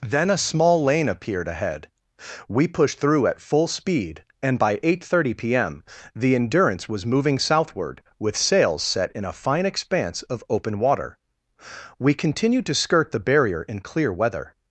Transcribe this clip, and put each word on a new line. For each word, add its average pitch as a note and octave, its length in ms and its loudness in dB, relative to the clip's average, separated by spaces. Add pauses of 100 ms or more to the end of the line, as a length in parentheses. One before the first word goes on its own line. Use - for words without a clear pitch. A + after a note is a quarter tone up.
Then D3 240 2
a G3 60 2
small E3 460 2
lane C#3+ 240 2
appeared F2+ 400 -4
ahead. E2 400 -6 (640)
We B2+ 180 2
pushed E3+ 320 0
through C#3+ 280 2
at E2 120 -2
full D#3 280 0
speed, G#2+ 560 -4 (180)
and C3 160 0
by G#2+ 240 2
eight F3 220 0
thirty D3 320 0
P A#2 200 -2
M E2+ 280 -2 (320)
the C3 180 2
Endurance A#2+ 560 0
was G#2 160 -6
moving C3+ 320 2
southward G2 640 -2 (160)
with G#2 180 -2
sails A#2 460 2
set F#2 300 -2
in G#2 140 -6
a F#2 140 -8
fine D#3+ 280 0
expanse D3+ 560 -4
of A#2+ 260 -6
open G#2+ 300 -2
water. G#2+ 400 0 (800)
We C#3 160 4
continued A3+ 500 0
to D3+ 100 -2
skirt - 360 2
the C3 80 -2
barrier A2+ 420 2
in G#2 200 -8
clear D3 300 -2
weather. F#2 440 -4 (140)